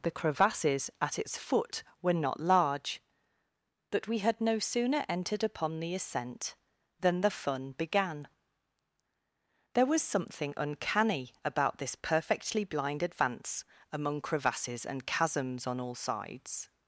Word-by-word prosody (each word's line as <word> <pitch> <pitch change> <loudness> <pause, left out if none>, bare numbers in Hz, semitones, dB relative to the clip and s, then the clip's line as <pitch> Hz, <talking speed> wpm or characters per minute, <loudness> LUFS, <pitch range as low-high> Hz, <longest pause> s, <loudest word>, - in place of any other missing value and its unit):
The 170 - +1
crevasses 155 -4 +3
at - - 0
its - - -3
foot - - 0 0.2
were 180 0 +4
not 150 -6 0
large, 160 -4 +4 0.9
but - - 0
we 230 0 0
had 225 +2 +2
no 225 0 +3
sooner 245 +6 +1
entered 180 +5 -1
upon 160 -7 -1
the 165 +2 -3
ascent 125 -9 -4 0.4
than 180 0 +3
the 210 - +6
fun 135 -7 -4
began. 165 -1 0 1.5
There 250 +1 +7
was 315 +4 +4
something 155 - -2
uncanny 150 - +1
about 145 -2 +1
this 135 -2 -4
perfectly 165 +6 +1
blind 145 -2 -2
advance 170 -8 -1 0.3
among 150 -1 -2
crevasses 125 -5 -1
and 135 -2 -6
chasms 130 -6 0
on 125 0 -2
all 125 0 -6
sides. - - -5
160 Hz, 130 wpm, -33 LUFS, 140-195 Hz, 1.5 s, There